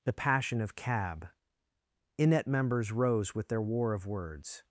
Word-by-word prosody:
The - - 0
passion 125 -3 +1
of 105 -2 -5
Cab 90 -8 -4 0.9
inet 155 0 +5
members 125 -5 +1
rose 115 -4 +1
with 110 -1 -5
their 115 -1 0
war 115 +1 0
of 100 -2 -6
words. 85 -8 -8
110 Hz, 155 wpm, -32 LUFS, 100-125 Hz, 0.9 s, inet